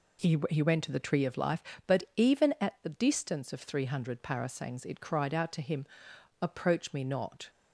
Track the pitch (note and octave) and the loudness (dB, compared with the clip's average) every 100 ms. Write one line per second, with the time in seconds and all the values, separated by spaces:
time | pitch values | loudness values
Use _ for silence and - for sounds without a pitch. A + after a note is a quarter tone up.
0 | _ _ F3+ D#3+ D3 D#3 D3 E3 - C#3 | _ _ 2 4 2 2 2 2 0 -4
1 | - C#3+ C3 - C#3 D#3+ - - - F#3+ | 0 2 2 0 -2 -2 -6 -16 2 2
2 | - - A#3+ C#4 D4 - G3 - E3+ D3+ | 4 4 4 6 4 2 -2 -4 -10 0
3 | B3 - - D3+ C3 - - D3 B2+ C#3 | 2 2 -4 -6 -6 -10 -6 -4 -2 -4
4 | B2 A#2+ - B2+ B2+ - - B2 F3 - | -4 -8 -4 -4 -4 -6 -8 -8 -10 -12
5 | - D#3 C#3 D#3+ E3 - C#3+ D3 C3+ - | -2 -2 0 -2 -4 -6 -4 -6 -6 -18
6 | - - _ _ F3 - F3+ F3 - C#3+ | -20 -20 _ _ -6 0 2 2 0 -6
7 | C3 C3+ G#2+ - - _ _ | -4 -4 -6 -10 -20 _ _